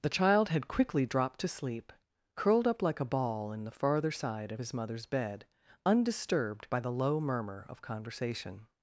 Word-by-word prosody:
The 150 - +1
child 200 +5 +6
had 155 -6 0
quickly 160 - +2
dropped 130 +1 0
to 185 - 0
sleep, 125 - -6 0.4
curled 230 +4 +5
up 230 -2 +1
like 165 -5 +1
a 140 - 0
ball 115 -5 -2
in 110 0 -7
the 110 - -9
farther 150 +5 +2
side 110 -7 -5
of 110 - -8
his 120 0 -7
mother's 115 -1 -6
bed, 105 -7 -3 0.4
undisturbed 185 - +2
by 125 - +1
the 125 0 -3
low 135 +4 +1
murmur 115 -9 -3
of - - -15
conversation. 110 -2 -7
130 Hz, 185 wpm, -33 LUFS, 110-155 Hz, 0.4 s, child